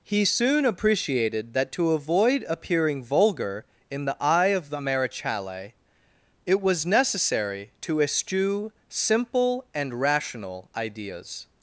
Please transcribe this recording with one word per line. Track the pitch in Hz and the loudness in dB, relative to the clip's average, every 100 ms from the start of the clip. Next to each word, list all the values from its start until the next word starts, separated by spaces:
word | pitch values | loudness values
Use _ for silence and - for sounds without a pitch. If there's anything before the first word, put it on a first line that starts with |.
He | - 208 | 0 0
soon | 196 - 247 294 | 2 2 2 4
appreciated | 277 190 214 214 - 131 113 110 117 | 2 2 2 2 0 0 0 -2 -2
that | 127 135 | -2 -2
to | - 165 | 0 2
avoid | 156 139 175 233 269 - | 0 2 2 4 2 -2
appearing | 160 - 170 156 139 | -6 0 2 2 -2
vulgar | 117 147 214 143 104 101 - _ _ | 0 4 4 2 -4 -6 -12 _ _
in | 139 | -6
the | 139 - | -4 0
eye | 147 170 190 | 2 4 4
of | 196 147 | 2 -2
the | 147 | -6
marechale | 139 131 131 - 139 110 95 92 101 _ _ _ _ _ _ _ - | -2 0 -2 -4 -4 -4 -6 -10 -12 _ _ _ _ _ _ _ 0
it | 196 | 2
was | 190 175 | 2 0
necessary | 156 214 269 190 - 117 104 98 104 _ | 2 2 2 -2 -2 -2 -2 -6 -10 _
to | - 156 | -4 0
eschew | 147 - - 190 196 202 214 _ _ | 0 0 -2 0 0 -2 -6 _ _
simple | - - 220 247 254 247 247 - | -6 0 0 2 0 0 -2 -6
and | 151 139 120 | -6 -4 0
rational | 135 147 - 120 98 92 92 | 0 0 -2 -10 -10 -10 -10
ideas. | - 113 107 101 87 - - - _ | -6 -6 -6 -8 -10 -12 -16 -16 _